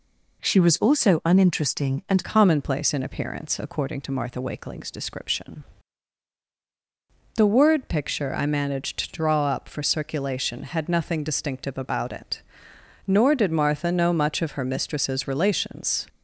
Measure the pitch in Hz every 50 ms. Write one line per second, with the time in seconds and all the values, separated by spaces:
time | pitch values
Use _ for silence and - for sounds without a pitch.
0 | _ _ _ _ _ _ _ _ - - - 196 170 170 156 - 208 233 294 -
1 | - 208 175 156 _ 165 180 196 190 180 - - 151 - - - 143 135 131 156
2 | _ - 190 185 - - - 220 208 185 160 147 - - 135 139 - - - 139
3 | 131 - - - - - - - - - - - - - - - 139 131 - 135
4 | - - 135 131 117 123 - 123 131 123 - - - - - - - - - -
5 | - - - - - - - - - - - 151 143 - - _ _ _ _ _
6 | _ _ _ _ _ _ _ _ _ _ _ _ _ _ _ _ _ _ _ _
7 | _ _ _ _ _ _ _ - 214 208 202 247 294 311 320 294 - _ 175 156
8 | 143 - - - 147 131 - - 143 147 151 143 143 143 139 135 139 - - -
9 | - - - - 160 156 156 151 147 143 135 - _ - - 151 143 - - 156
10 | 147 - - 147 135 139 131 131 - - - 139 147 135 - 170 151 160 175 170
11 | 160 - 170 156 147 151 143 - - 143 131 - - 143 131 139 131 - 131 120
12 | 120 127 - - - _ - - _ _ - - - - - - - - - _
13 | - - 190 202 233 277 302 247 220 170 165 160 147 147 151 - - 175 180 180
14 | 170 175 180 160 147 151 - - 165 151 - - 127 127 131 - - - - 143
15 | - - 135 131 - - 135 139 180 208 196 - - - - - - - - -
16 | - - _ _